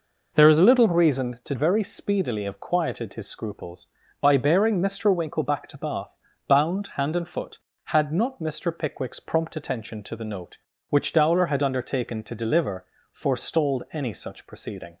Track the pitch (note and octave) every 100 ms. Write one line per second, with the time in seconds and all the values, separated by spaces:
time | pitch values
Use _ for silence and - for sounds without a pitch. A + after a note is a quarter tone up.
0 | _ _ _ - D3+ D#3 G3 B3+ A3 E3+
1 | E3 C3 B2 B2 - B2+ D3+ G#3 G3+ -
2 | - G3+ C#3+ G#2+ G2+ - - F3+ D#3 A2+
3 | A2 - G2+ - G#2+ - F2+ F2 - _
4 | _ _ D3 C#3+ C#3 F3+ A3 G3 F#3+ -
5 | G#3 F3 D#3+ - C#3 C#3+ - C#3+ D#3 A2
6 | G#2 _ _ _ - C#3 D#3+ F#3+ G3+ -
7 | C#3 E3+ E3 - F#2 - _ _ - D#3
8 | D3 D#3+ B3+ C4 D#3 - F3 D#3+ D3 -
9 | - - - E3 E3 D#3 - B2 - A2
10 | G2+ A2 A2 G2 F2 - _ _ _ D3
11 | - D#3+ D3+ F3 E3+ C#3+ C#3 C3 - C3
12 | A#2+ A2 A2 A2 A2+ D#3 B2 F#2 _ _
13 | _ - C#3+ C3 - E3 D3 C3 - D#3+
14 | C3 F#2+ - - - G#2+ - G2 E2+ E2